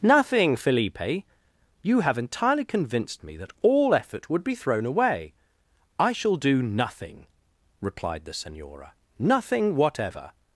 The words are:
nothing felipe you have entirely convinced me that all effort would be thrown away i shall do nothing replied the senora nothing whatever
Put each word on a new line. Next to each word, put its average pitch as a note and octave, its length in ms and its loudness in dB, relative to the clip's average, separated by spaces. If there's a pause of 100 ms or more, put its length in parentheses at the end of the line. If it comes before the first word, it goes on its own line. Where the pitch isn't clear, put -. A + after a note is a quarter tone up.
nothing A3+ 520 4
felipe A#2+ 680 -2 (580)
you A#3+ 160 2
have C#3+ 180 0
entirely A#3+ 480 -2
convinced A#2+ 580 -4
me D#2 140 -14
that F2+ 240 -14
all C4+ 320 4
effort - 380 -4
would F3 120 -2
be C4 120 -4
thrown A2+ 280 0
away C3 500 -2 (680)
i A3 120 4
shall G#3+ 260 0
do C3+ 260 2
nothing G#2 640 -4 (540)
replied E2 440 -6
the D#2+ 80 -12
senora C#2+ 600 -14 (260)
nothing G#3+ 560 0
whatever A2 560 -2 (240)